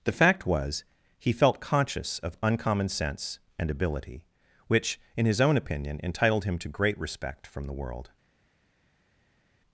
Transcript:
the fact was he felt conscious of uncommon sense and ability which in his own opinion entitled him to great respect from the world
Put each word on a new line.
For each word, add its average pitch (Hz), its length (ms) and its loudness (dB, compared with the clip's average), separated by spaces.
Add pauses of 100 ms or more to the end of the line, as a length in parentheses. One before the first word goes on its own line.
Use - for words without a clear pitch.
the - 80 0
fact 180 360 4
was 73 360 0 (360)
he 120 120 0
felt 120 280 4
conscious - 600 -2
of - 220 -6
uncommon 110 480 2
sense - 480 -6 (220)
and 82 100 0
ability 71 540 -4 (440)
which 113 320 0 (160)
in 113 120 2
his 104 120 4
own 143 180 6
opinion 73 440 -4
entitled 107 420 2
him 92 160 -2
to 80 100 -8
great 101 280 0
respect - 480 -8
from - 200 -10
the 69 80 -8
world 62 380 -8 (1600)